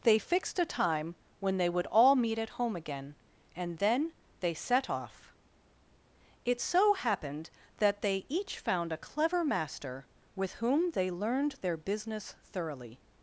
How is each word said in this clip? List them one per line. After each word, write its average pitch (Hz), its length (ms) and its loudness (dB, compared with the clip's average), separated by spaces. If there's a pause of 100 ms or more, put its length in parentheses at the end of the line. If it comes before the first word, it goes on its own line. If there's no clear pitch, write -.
They 220 140 6
fixed - 400 0
a 349 80 2
time 165 500 -2 (240)
when 190 180 2
they 180 120 4
would 175 180 2
all 262 280 6
meet 226 240 2
at 220 180 -6
home 233 180 -2
again, 147 400 -6 (400)
and 175 220 -4
then 247 360 0 (260)
they 170 160 -2
set - 340 0
off. - 460 -8 (1080)
It 247 160 0
so 403 340 4
happened 165 580 -2 (260)
that 202 240 2
they 196 260 0
each 359 300 -4
found 175 340 -2
a 160 140 -6
clever 330 400 0
master 151 640 -4 (300)
with 190 180 -2
whom 302 360 2
they 185 200 0
learned 247 500 0
their 170 160 0
business 208 680 -6
thoroughly. 135 560 -6 (220)